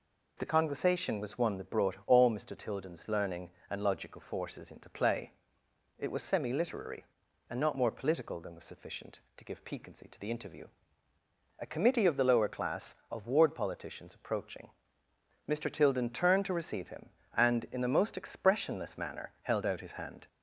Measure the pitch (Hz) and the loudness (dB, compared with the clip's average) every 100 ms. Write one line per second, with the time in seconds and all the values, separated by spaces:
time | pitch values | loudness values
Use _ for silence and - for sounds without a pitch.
0 | _ _ _ _ 123 160 160 143 180 180 | _ _ _ _ 2 2 2 2 2 2
1 | - 107 101 - 117 95 92 110 98 - | 0 -2 -4 0 0 0 -2 2 2 0
2 | - 123 123 107 - 98 - 101 90 85 | 6 8 8 2 -6 -8 -4 -6 -6 -12
3 | - 107 98 87 90 _ - 101 101 92 | -2 0 0 -2 -6 _ -8 0 2 0
4 | - 85 - 101 87 - 85 80 - - | -4 -12 -8 -6 -4 -8 -12 -16 -16 2
5 | 120 - 120 _ _ _ _ _ _ _ | 2 2 -4 _ _ _ _ _ _ _
6 | 139 131 - 180 131 135 - 80 65 65 | -4 -4 0 0 0 -2 -2 -6 -8 -10
7 | _ _ _ _ _ 120 151 131 120 - | _ _ _ _ _ -2 0 2 0 2
8 | 139 160 - 87 87 82 - 90 - - | 0 0 -2 -6 -6 -12 -14 -12 -10 -10
9 | - - _ - - 95 - 131 - - | -10 -16 _ -18 -10 -10 -8 -10 -10 -16
10 | - - 104 117 95 78 - _ _ _ | -16 -8 -4 -4 -6 -12 -16 _ _ _
11 | _ _ _ _ _ - - 160 214 254 | _ _ _ _ _ -12 -6 2 2 4
12 | 190 139 127 123 104 - 87 87 - - | 2 4 6 6 4 0 -2 -2 -6 -14
13 | _ 117 104 139 156 135 101 90 - - | _ -10 0 4 4 4 -4 -4 -8 -12
14 | 85 - - 107 - - - _ _ _ | -16 -18 -4 -4 -4 -16 -16 _ _ _
15 | _ _ _ _ - 151 147 - 147 127 | _ _ _ _ -4 -2 -2 4 4 6
16 | 120 120 180 190 196 175 160 98 85 - | 0 2 4 4 2 -2 -2 -4 -6 -10
17 | - _ _ 113 120 120 110 127 123 143 | -12 _ _ 2 4 4 0 -4 0 2
18 | 208 - - - 185 214 - 101 85 - | 0 -4 -8 2 2 2 -2 -4 -6 -6
19 | 80 71 - _ - 110 101 90 92 - | -6 -6 -12 _ -2 0 0 -4 -6 -8
20 | 80 - - _ | -10 -12 -20 _